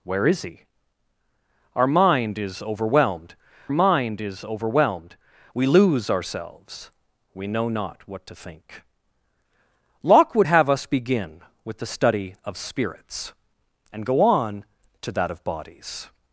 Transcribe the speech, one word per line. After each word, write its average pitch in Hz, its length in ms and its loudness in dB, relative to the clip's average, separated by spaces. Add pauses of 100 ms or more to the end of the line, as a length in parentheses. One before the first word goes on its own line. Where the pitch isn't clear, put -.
Where 95 240 0
is 175 140 0
he? 85 240 -14 (1080)
our 123 120 4
mind 139 500 2
is 98 240 -6
overwhelmed 107 760 0 (360)
mind 143 500 0
is 101 240 -8
overwhelmed, 110 720 -2 (380)
we 131 140 0
lose 151 420 4
ourselves, - 800 -6 (440)
we 98 140 -8
know 113 200 -2
not 104 400 -6
what 95 180 -14
to 87 100 -18
think. - 480 -20 (1200)
Locke 240 300 6
would 196 140 4
have 151 240 4
us 139 160 0
begin 113 560 -4 (240)
with 110 140 -10
the 120 60 -6
study 104 500 0 (100)
of 98 120 -10
spirits - 760 -8 (580)
and 107 140 -10
go 131 160 0
on 123 440 0 (360)
to - 100 -8
that 90 200 -2
of 85 120 -12
bodies. - 680 -10 (240)